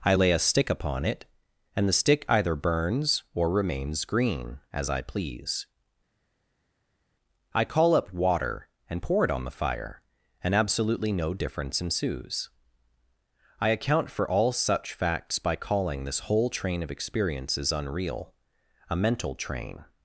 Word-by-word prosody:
I 95 - +6
lay 95 -1 +6
a 85 - +5
stick - - +4
upon - - -2
it - - -2 0.5
and 100 0 +2
the - - +1
stick 145 +11 +5
either 90 -7 +3
burns 85 - +1
or 85 -1 +2
remains 80 -7 -1
green, 80 - -1
as 75 0 -3
I 65 -2 -1
please. - - -4 1.9
I - - +5
call 165 +1 +4
up 90 - +1
water, 90 -1 0 0.2
and 85 +1 -4
pour - - +2
it - - +3
on 65 - -3
the 60 - -7
fire, - - -5 0.4
and 90 - 0
absolutely 110 +1 +2
no 85 -3 -1
difference 75 -7 -3
ensues. 85 -1 -2 1.1
I 110 - +3
account 140 +8 +2
for - - -2
all 120 +3 +4
such 125 - +1
facts 85 -2 -1
by - - 0
calling 90 -9 -2
this 70 0 -1
whole 110 +4 +2
train 90 -7 -3
of 75 - -7
experiences 70 -4 -1
unreal, 75 +4 -5 0.6
a 85 - -1
mental 110 - 0
train. - - -7
90 Hz, 145 wpm, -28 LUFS, 75-110 Hz, 1.9 s, I